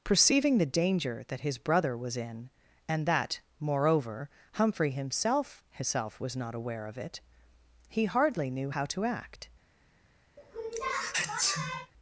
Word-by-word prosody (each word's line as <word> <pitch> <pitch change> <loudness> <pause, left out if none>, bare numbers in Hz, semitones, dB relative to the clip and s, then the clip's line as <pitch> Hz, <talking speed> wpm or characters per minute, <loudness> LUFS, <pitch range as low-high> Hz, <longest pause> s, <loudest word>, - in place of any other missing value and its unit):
Perceiving 275 - +7
the 170 - +4
danger 165 -4 0
that 130 - -7
his 145 -4 -3
brother 155 -4 +2
was 125 +1 -5
in, 115 +1 -8 0.4
and 160 -1 -1
that, 165 -3 +1 0.2
moreover, 145 -4 +1 0.2
Humphrey 210 -9 +2
himself 180 - -1
himself 120 -5 -3
was 130 -1 -5
not 120 -2 -6
aware 115 -2 -6
of 110 - -12
it, - - -9 0.7
he 220 0 0
hardly 225 - +2
knew 135 +2 -4
how 140 0 -2
to 195 +8 -2
act. 240 - -6
145 Hz, 125 wpm, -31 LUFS, 125-180 Hz, 0.7 s, Perceiving